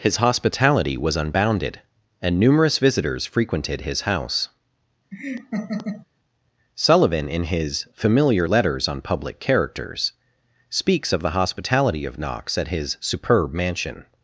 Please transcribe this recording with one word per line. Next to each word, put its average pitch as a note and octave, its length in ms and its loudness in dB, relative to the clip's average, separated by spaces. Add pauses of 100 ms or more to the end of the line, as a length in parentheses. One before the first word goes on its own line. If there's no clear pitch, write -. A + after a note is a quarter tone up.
His G#2+ 140 2
hospitality A#2+ 800 2
was D2+ 180 0
unbounded, F2+ 640 0 (440)
and F2 160 2
numerous D3 400 4
visitors D2+ 480 0
frequented D2+ 540 -2
his C#2+ 200 -4
house. E2+ 480 -2 (2250)
Sullivan, F2 520 2
in E2 180 -2
his D#2 460 -2
"Familiar A2 560 4
Letters E2+ 440 2
on C#2+ 120 -6
Public C#2 380 -6
Characters," - 720 -2 (580)
speaks - 440 0
of E2 80 0
the E2 100 -2
hospitality F#2 720 0
of C2+ 160 -8
Knox C2 380 -6
at E2+ 100 -2
his D#2 320 -4
superb F2 540 2
mansion. F2 520 -4 (180)